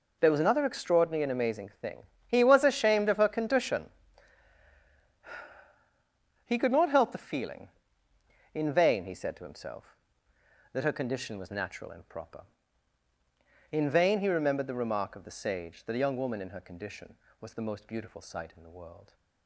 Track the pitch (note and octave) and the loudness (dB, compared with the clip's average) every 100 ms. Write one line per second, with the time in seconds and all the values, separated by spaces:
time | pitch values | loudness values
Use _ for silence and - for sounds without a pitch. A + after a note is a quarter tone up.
0 | _ _ D#3+ D3+ E3+ C4+ C#4+ - - E3+ | _ _ 4 6 4 2 0 -4 2 4
1 | E3 D#3+ C#3+ B2+ A#2 G#2+ G2 _ A2 - | 4 0 -2 0 -2 -2 -10 _ -10 -10
2 | - _ _ B3 A#3+ C4+ C#4 - G#3+ G#3+ | -20 _ _ 4 6 8 6 4 4 4
3 | G#3 G3+ G#3+ - A3+ F3 - G#2 D2+ _ | 2 4 2 2 0 0 0 -6 -6 _
4 | _ _ - _ _ _ _ _ _ _ | _ _ -20 _ _ _ _ _ _ _
5 | _ _ - - - - - _ _ _ | _ _ -16 -16 -16 -20 -20 _ _ _
6 | _ _ _ _ _ A#3+ F3 C4+ E4+ C#4 | _ _ _ _ _ 0 2 4 4 4
7 | A#3 - - C#3+ F#2+ - - _ _ _ | 4 -2 -6 -6 -6 -10 -18 _ _ _
8 | _ _ _ _ _ D#3 D#3 C#3+ E3 A2 | _ _ _ _ _ -4 0 4 4 4
9 | F2+ F#2 E2+ D#2 E2+ - C#2+ A1 - _ | -4 -6 -6 -6 -14 -12 -12 -14 -18 _
10 | _ _ _ _ _ _ _ C3 C#3+ - | _ _ _ _ _ _ _ -2 -2 -2
11 | B2 B2+ - G#2 F2+ G2+ F#2 - - E2+ | -4 -4 -6 -10 -8 -6 -6 -8 -14 -14
12 | - - D#2 D2 - _ _ _ _ _ | -12 -12 -12 -16 -20 _ _ _ _ _
13 | _ _ _ _ _ _ _ D3+ D3 D#3 | _ _ _ _ _ _ _ 0 2 4
14 | F3+ G#3 G3+ E3+ D3 C#3 C3+ B2 A#2 G#2 | 4 2 2 2 2 0 -2 -2 0 0
15 | G2 G2+ F#2 - A2 F#2+ E2+ E2 - A#2 | -2 -8 -14 -6 -4 -4 -8 -14 -8 -2
16 | C#3 B2+ C3 G#2+ F#2 F2+ - F2 G2+ - | -2 -2 -4 -6 -8 -12 -14 -12 -12 -12
17 | - - _ _ G#2+ - A2 G#2 - A2+ | -18 -20 _ _ -14 -8 -6 -6 -8 -10
18 | G#2 - - F2+ E2 E2+ E2 F2+ E2 F2+ | -8 -16 -10 -10 -10 -16 -20 -16 -16 -18
19 | F#2+ _ _ _ | -20 _ _ _